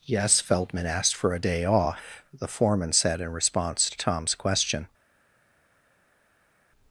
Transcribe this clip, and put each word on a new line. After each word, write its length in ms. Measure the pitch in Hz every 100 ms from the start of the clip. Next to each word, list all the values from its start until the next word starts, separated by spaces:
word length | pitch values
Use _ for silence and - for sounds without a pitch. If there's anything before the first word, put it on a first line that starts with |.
"Yes, 380 | - 110 101 -
Feldman 460 | - 90 90 90 85
asked 280 | 85 -
for 180 | - 98
a 80 | 87
day 260 | 92 85 87
off," 560 | 107 78 - - - _
the 160 | 139 -
foreman 460 | - 107 104 82
said 260 | 80 87 82
in 140 | 85
response 560 | 82 - 95 85 80 -
to 80 | -
Tom's 360 | - 85 80
question. 540 | - 95 95 - 76 82 _ _ _ _ _ _ _ _ _ _ _ _ _ _ _ _ _ _ _ _